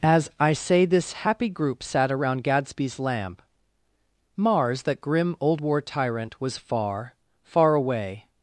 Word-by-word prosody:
as, 160 -1 +5
I 150 +1 +5
say, 180 +5 +4
this 180 -2 +2
happy 220 +2 0
group 150 - -3
sat 135 -1 +1
around 130 -2 -1
Gadsby's 135 -1 -1
lamp, 115 -9 -4 1.0
Mars, 195 - +2
that 145 +1 -2
grim 165 +4 0
old 150 +2 +1
war 150 0 0
tyrant, 120 -5 -4
was 130 -3 -4
far, 110 +1 -5 0.3
far 160 -2 +4
away. 110 -8 -2
140 Hz, 145 wpm, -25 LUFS, 125-160 Hz, 1.0 s, as